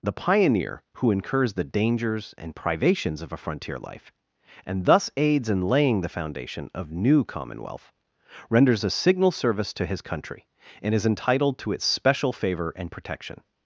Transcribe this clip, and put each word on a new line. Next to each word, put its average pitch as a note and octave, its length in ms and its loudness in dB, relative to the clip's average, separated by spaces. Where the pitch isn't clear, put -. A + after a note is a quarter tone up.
The G2+ 80 0
pioneer C3 680 2
who A#2+ 180 2
incurs G#2+ 420 0
the F2+ 100 -4
dangers A2 720 -2
and E2 200 -12
privations E2 680 0
of E2 100 -10
a E2 60 -8
frontier D2+ 400 -8
life, G1+ 340 -14
and F#2+ 200 -4
thus F3+ 300 4
aids D3 320 2
in G2 140 2
laying A#2 400 2
the E2+ 80 -4
foundation C#2+ 640 -8
of D#2+ 180 -8
new A#2 320 4
commonwealth, A1 680 -10
renders A#2 340 6
a G#2 60 0
signal F#3 400 4
service G#2+ 440 0
to F#2+ 120 -2
his F2+ 160 -4
country, - 460 -10
and G#2+ 140 0
is G#2 100 0
entitled B2+ 540 2
to G#2+ 120 -6
its - 140 -4
special - 480 0
favor E2+ 420 -2
and F2+ 140 -8
protection. - 520 -10